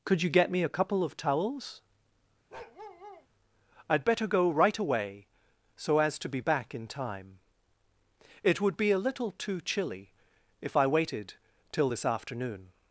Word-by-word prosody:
Could 190 -3 +2
you 180 - +2
get 180 +1 +6
me 180 -1 +1
a 160 - +1
couple 190 +2 0
of 160 - -5
towels? 180 - -2 2.1
I'd - - +2
better 230 -1 +2
go 180 -3 +3
right 170 +8 +4
away, 100 - -2 0.5
so 150 0 +2
as 155 -1 +2
to - - -6
be 135 -1 -4
back 140 -4 -1
in 115 - -8
time. 100 -8 -9 1.0
It 180 +2 +4
would 200 -1 +1
be 210 -1 +3
a 195 - +4
little 240 -2 -3
too 195 -3 -4
chilly 100 - -4 0.5
if - - -5
I 140 -1 +6
waited 150 -9 0 0.4
till 145 -3 +2
this 120 -3 -4
afternoon." 115 -5 -4
160 Hz, 155 wpm, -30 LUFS, 120-195 Hz, 2.1 s, get